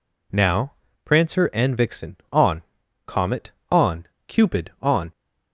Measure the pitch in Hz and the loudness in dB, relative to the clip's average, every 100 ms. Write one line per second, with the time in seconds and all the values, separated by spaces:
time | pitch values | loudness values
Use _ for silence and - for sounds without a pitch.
0 | _ _ _ 98 95 90 139 _ _ _ | _ _ _ 0 2 0 -4 _ _ _
1 | - 151 165 - 175 107 131 117 120 - | 0 2 2 0 0 0 -2 0 -2 -4
2 | - - _ 143 117 80 _ _ _ _ | -14 -16 _ 2 2 0 _ _ _ _
3 | - - 92 120 - _ _ 175 113 82 | -6 -2 -2 -4 -8 _ _ 2 2 -2
4 | - _ - - 214 92 80 _ 139 117 | -14 _ -4 0 2 0 -6 _ -2 -2
5 | 82 _ _ _ _ | -4 _ _ _ _